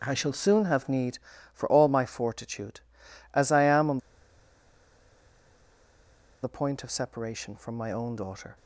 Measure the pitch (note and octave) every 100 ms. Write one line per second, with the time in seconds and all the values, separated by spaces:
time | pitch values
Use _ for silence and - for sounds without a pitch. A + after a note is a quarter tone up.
0 | - C3+ D3+ - G3 G#3 G3 C#3 - C3
1 | B2 - - - - _ - D3 D3+ C3+
2 | B2 - A#2 A2 - - G2+ - _ _
3 | - - - C#3 C#3 D3 C#3+ D3 D3+ C3+
4 | _ _ _ _ _ _ _ _ _ _
5 | _ _ _ _ _ _ _ _ _ _
6 | _ _ _ _ B2 - C#3+ C#3 B2 -
7 | B2+ - A2+ A2 - G#2 - A#2 A2+ G#2+
8 | A#2+ A2+ F#2+ G2 - -